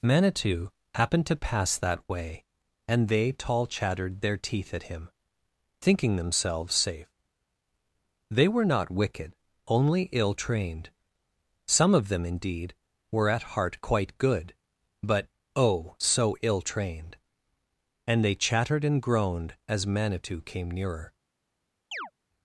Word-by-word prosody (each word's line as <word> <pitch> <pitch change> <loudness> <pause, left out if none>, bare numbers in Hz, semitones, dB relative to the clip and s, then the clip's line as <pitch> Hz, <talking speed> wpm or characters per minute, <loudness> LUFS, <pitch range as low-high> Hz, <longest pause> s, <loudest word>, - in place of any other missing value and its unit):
Manitou 120 - +3 0.2
happened 160 +9 +2
to 165 - +2
pass 105 - 0
that 90 -1 -3
way 85 -3 -7 0.4
and 115 0 +3
they 110 +3 +2
tall 120 -2 -1
chattered 95 -3 -4
their 105 -1 0
teeth 100 -1 -5
at 85 - -6
him, 85 0 -12 0.7
thinking 160 - +3
themselves 85 -1 0
safe. - - +2 1.2
They 130 +9 +6
were 230 +2 +2
not 185 - +2
wicked, 100 +2 -3 0.3
only 155 +11 +3
ill 105 -5 +2
trained, 90 -9 -4 0.8
some 180 +6 +7
of 120 - +4
them, 90 -4 -2
indeed, 90 0 -6 0.4
were 110 -1 +3
at 115 +2 -2
heart - - -2
quite 95 -5 -1
good, 115 -10 0 0.5
but, - - +1 0.3
oh, 85 0 +2
so 115 -5 +4
ill 105 -5 +1
trained, 85 -6 -6 0.9
and 115 -1 +3
they 100 -2 +3
chattered 125 +8 +2
and 145 -2 +2
groaned 95 -8 -1
as 105 -2 -1
Manitou 100 -4 -3
came 85 0 -8
nearer. 90 -3 -6
105 Hz, 125 wpm, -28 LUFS, 90-120 Hz, 1.2 s, some